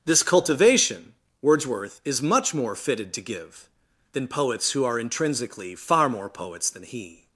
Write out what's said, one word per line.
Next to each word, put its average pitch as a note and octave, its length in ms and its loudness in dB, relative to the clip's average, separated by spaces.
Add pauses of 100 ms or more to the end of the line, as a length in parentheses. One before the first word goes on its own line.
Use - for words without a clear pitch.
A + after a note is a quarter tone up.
This D#3+ 200 2
cultivation F3 880 4 (300)
Wordsworth C3 600 0
is C#3 200 -4
much G#3+ 320 0
more A#2 200 -2
fitted G#2+ 380 -4
to - 80 -10
give, F2+ 480 -14 (440)
than C3 140 -6
poets C3 440 -2
who C#3 120 0
are A#2+ 160 0
intrinsically A#2 760 -4
far D#3 340 2
more G2+ 200 -6
poets E2+ 420 -6
than F#2+ 100 -20
he. F#2+ 440 -16 (100)